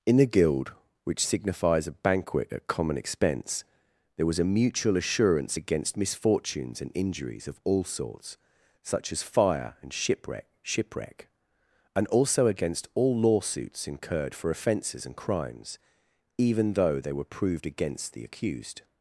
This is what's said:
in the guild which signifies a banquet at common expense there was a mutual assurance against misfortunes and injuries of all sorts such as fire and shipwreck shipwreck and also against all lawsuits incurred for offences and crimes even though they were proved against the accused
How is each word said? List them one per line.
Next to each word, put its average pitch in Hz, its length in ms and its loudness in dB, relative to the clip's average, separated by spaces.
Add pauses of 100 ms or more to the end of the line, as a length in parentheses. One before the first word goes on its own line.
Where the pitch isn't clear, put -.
in 117 140 6
the 135 80 10
guild 80 480 4 (300)
which - 200 -2
signifies 85 640 0
a 82 60 -6
banquet 92 600 0
at - 140 -10
common 78 320 0
expense - 640 -2 (540)
there 80 80 2
was 82 140 0
a 87 40 2
mutual 104 540 2
assurance 87 640 2
against 80 420 -4
misfortunes 78 880 -2
and 67 100 -8
injuries 71 540 -4
of 71 180 -10
all 95 180 4
sorts - 540 -8 (460)
such - 280 -4
as 80 120 -6
fire 76 580 0
and 67 100 -14
shipwreck - 540 -4 (160)
shipwreck - 680 -6 (640)
and 98 140 2
also 131 360 4
against 92 480 0
all 127 240 2
lawsuits 110 680 0
incurred 73 480 -4
for 82 160 -2
offences - 560 -2
and 64 80 -12
crimes 62 640 -6 (580)
even 110 380 2
though 80 260 2
they 71 120 -6
were 71 120 -4
proved 90 400 -2
against 73 480 -6
the 57 100 -12
accused 65 600 -8 (180)